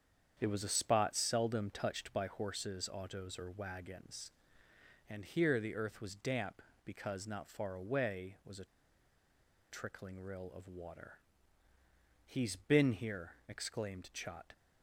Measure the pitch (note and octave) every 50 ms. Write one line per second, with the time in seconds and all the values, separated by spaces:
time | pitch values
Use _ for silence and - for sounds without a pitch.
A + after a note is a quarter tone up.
0 | _ _ - _ _ _ _ - B2 G#2+ G2+ G2 G#2 G2+ - - - - A#2 A2
1 | G#2 - - - - - - A#2 A#2 A2+ A#2 A2 G#2 G2+ - - - A2 - -
2 | - - - G#2 G2 F#2+ - - A2 G2+ - - - G#2 F#2+ F#2 F2 - - G2+
3 | F#2+ F#2 - G2 F#2+ F#2 - - F2+ F2+ F2+ G#2 G2 F#2+ F#2 F#2 F2+ F2+ F#2 -
4 | - - - - - - _ _ _ _ - - - - - - - - - -
5 | - - G#2+ G#2 G2 - - E3 E3+ D#3 C3 A2+ G#2+ A2 - G#2 A2 G#2+ - -
6 | A2+ G2 G2 G2+ - C3 C3 A#2+ G#2 F#2 - - - - - - _ - G2+ -
7 | - G#2+ G2+ F#2+ G2+ G#2+ G#2+ G2+ D#2+ - - - A2 G2 F#2 F#2 F#2 G2+ C3+ C#3
8 | B2+ G#2+ G2 F#2 F#2 F#2+ G2 - _ - G2 F#2+ F#2+ _ _ _ _ _ _ _
9 | _ _ _ _ _ _ _ _ _ _ _ _ _ _ - - - A2 - -
10 | G#2 F#2+ F#2+ F#2+ F#2 G2 F#2+ F#2 F#2 F2+ - F#2+ F#2+ F#2+ F#2 F2 E2+ E2+ E2+ -
11 | - - - - _ _ _ _ _ _ _ _ _ - - - - _ - _
12 | _ _ _ - _ - - C3+ B2 G#2+ G2 - - - D3 D3 C#3+ C3 A2+ -
13 | A#2+ A2 G#2 F#2 E2+ - - - - - G#2 - - - - A#2 G#2+ G2+ F#2+ F#2
14 | F2 - - - - - F2 E2 - _ - _ _ _ _ _